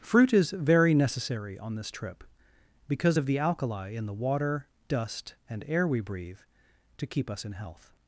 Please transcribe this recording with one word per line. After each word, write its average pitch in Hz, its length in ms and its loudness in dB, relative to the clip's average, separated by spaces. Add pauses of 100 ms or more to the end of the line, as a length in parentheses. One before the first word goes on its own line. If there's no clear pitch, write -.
Fruit 247 320 6
is 190 160 6
very 165 460 4
necessary 117 640 0
on 110 160 -8
this 107 160 -8
trip, 90 320 -12 (640)
because 160 320 2
of 143 80 0
the 135 120 0
alkali 123 520 -2
in 110 180 -6
the 104 60 -6
water, 143 560 -2 (180)
dust, - 480 -4 (140)
and 107 180 -8
air 170 220 0
we 127 100 2
breathe, 92 400 -8 (600)
to 143 80 -6
keep 131 220 -4
us 101 160 -8
in 104 80 -8
health. 92 380 -14 (160)